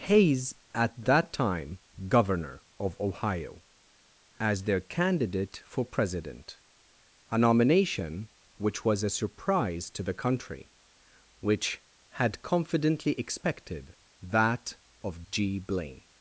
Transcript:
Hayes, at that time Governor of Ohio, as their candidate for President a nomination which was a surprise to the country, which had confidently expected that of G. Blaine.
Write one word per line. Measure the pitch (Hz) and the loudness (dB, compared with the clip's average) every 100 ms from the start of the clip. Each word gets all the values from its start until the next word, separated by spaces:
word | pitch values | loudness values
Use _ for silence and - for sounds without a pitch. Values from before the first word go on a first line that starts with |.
Hayes, | - 214 180 131 131 - _ | 6 6 8 4 -2 -12 _
at | 113 117 - | -2 -2 0
that | 110 147 - | 2 4 2
time | - 117 87 73 92 _ - 95 | 0 0 0 -4 -12 _ -12 2
Governor | 120 98 90 73 65 _ _ | 2 4 -2 -4 -12 _ _
of | 101 87 | -6 -2
Ohio, | 101 92 110 90 71 82 _ _ _ _ _ _ _ _ | -6 -2 -4 -4 -6 -14 _ _ _ _ _ _ _ _
as | 110 101 | -2 0
their | 101 95 | 0 0
candidate | - - 180 180 110 92 98 - | -2 -2 0 2 0 -2 -4 -8
for | - - | -8 -6
President | 120 - 101 90 78 60 - - _ _ _ _ _ _ _ | -4 -2 -2 -2 -8 -14 -18 -20 _ _ _ _ _ _ _
a | 113 | 2
nomination | 117 117 120 180 190 - 82 82 110 _ _ - | 4 6 6 4 2 -4 -6 -8 -10 _ _ -2
which | 104 - | -2 0
was | 113 104 | 0 2
a | 104 | 0
surprise | - 104 - - 190 107 85 - | -2 -6 -4 -2 0 0 -4 -8
to | - | -6
the | 95 | -6
country, | 92 127 127 - 69 - _ _ _ _ _ _ _ | -2 -2 -2 -4 -14 -16 _ _ _ _ _ _ _
which | 101 104 - - _ _ _ | 0 0 0 -8 _ _ _
had | - 120 - | -2 -2 -2
confidently | - 175 165 165 156 156 151 131 | -2 0 0 0 2 2 0 -2
expected | - - - - - 80 69 - _ _ | -6 -4 -6 -6 -10 -12 -12 -20 _ _
that | 92 110 113 120 - - _ _ | -2 2 2 0 -6 -14 _ _
of | 101 85 | -10 -10
G. | 85 - 98 98 | -8 -2 -2 -2
Blaine. | 92 92 76 65 _ _ | -4 -4 -4 -14 _ _